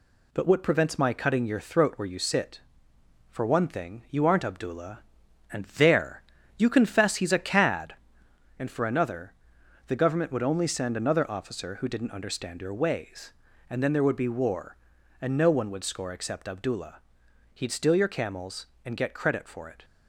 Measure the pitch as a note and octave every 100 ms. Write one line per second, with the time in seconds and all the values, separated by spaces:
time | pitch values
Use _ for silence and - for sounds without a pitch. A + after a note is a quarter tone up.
0 | _ _ _ - D3+ F#3 - D#3 D#3+ -
1 | C3 A2+ C#3+ C3 A#2 G#2 - E3 D3 -
2 | G2 F2+ - C3+ - - _ - _ _
3 | _ _ _ - A2+ D#3+ E3+ G2+ E2+ A2
4 | - C#3+ D3+ F#3 A2+ F#2+ F2+ E2+ F2 G#2+
5 | - _ _ _ _ G#2 G2 - D3+ C3+
6 | C#2 - _ _ _ - A#3 C4 A3 -
7 | G#3 - F3 F3+ - G3 E3+ F2 D#2+ -
8 | _ _ _ _ _ - B2+ - A2+ C3+
9 | D3+ E2+ F2+ _ - - - - - B2
10 | D#3+ E3 E3 B2 B2+ E3 E3+ - B2 A2+
11 | A#2+ D#3+ - G2+ - - F2 G2 B2+ A2+
12 | A#2 G2+ G2 - F2+ F2 F#2 G2+ E3 A2
13 | - - - _ - _ - B2+ C#3 D3
14 | C#3 B2+ B2 A#2 B2+ F2+ - - _ _
15 | _ _ C3 C3+ E3 C#3+ G#2 G2 - -
16 | F#2 F2+ - G2 - F#2+ B2+ A2 D#2 -
17 | _ _ _ _ _ - B2 - D3+ F3
18 | G3+ - A2 F#2 F#2 - - _ B2+ A#2
19 | B2+ - D#3 A#2 - - E2 - - _